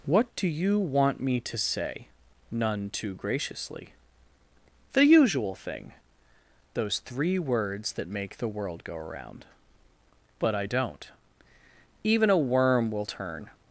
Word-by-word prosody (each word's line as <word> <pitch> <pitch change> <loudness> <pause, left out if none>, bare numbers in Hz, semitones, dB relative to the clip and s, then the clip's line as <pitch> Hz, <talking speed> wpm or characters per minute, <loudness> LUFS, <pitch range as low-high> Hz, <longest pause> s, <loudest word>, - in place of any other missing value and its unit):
"What 215 - +3
do 190 - 0
you 185 +6 +1
want 140 -7 +2
me 130 -2 +1
to 115 - -7
say?" 105 - -2 0.4
None 110 -3 -2
too 100 -2 -5
graciously. 105 +10 -5 1.0
"The 275 +1 +8
usual 200 - +7
thing! - - -10 0.8
Those 105 -3 -1
three 150 +9 -1
words 110 - -2
that - - -6
make 100 0 -6
the 120 - -3
world 100 -6 -6
go - - -9
around." 80 0 -11 0.9
"But 110 - +1
I 100 -1 -2
don't." 125 +5 -3 0.9
Even 220 0 +4
a 190 - +6
worm 130 -4 +3
will 105 -1 -3
turn. 90 -7 -8
120 Hz, 130 wpm, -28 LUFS, 105-160 Hz, 1.0 s, The